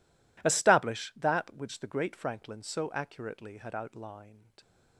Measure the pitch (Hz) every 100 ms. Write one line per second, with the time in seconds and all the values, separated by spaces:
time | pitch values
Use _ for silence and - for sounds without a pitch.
0 | _ _ _ - 160 - - 175 117 110
1 | - - 151 170 - 139 139 - 110 139
2 | 170 - 135 113 - 107 107 - 160 143
3 | 143 - 113 - 107 104 113 110 113 110
4 | 110 104 104 107 107 - _ _ _